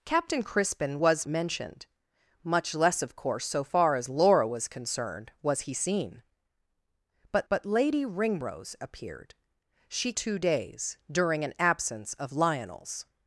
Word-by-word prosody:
Captain 325 -4 +1
Crispin 155 -9 -1
was 165 -1 +4
mentioned; 165 +2 -4 0.6
much 170 0 +1
less 170 +3 +4
of - - -7
course, - - -3
so 145 -2 -1
far 160 0 +4
as 125 +1 -4
Laura 170 - +6
was 120 -1 -3
concerned, 120 -3 -6
was 145 -3 +1
he 135 - -8
seen. 180 - -2 1.1
But 205 - +1
but 200 0 0
Lady 275 +8 +2
Ringrose 215 -3 -3
appeared; - - -13 0.5
she 245 - -1
two 210 -2 -2
days, 175 -4 -1
during 160 -2 +1
an 145 - -5
absence 125 -12 +1
of 140 -1 -9
Lionel's. 155 -5 -2
165 Hz, 135 wpm, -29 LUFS, 140-200 Hz, 1.1 s, Laura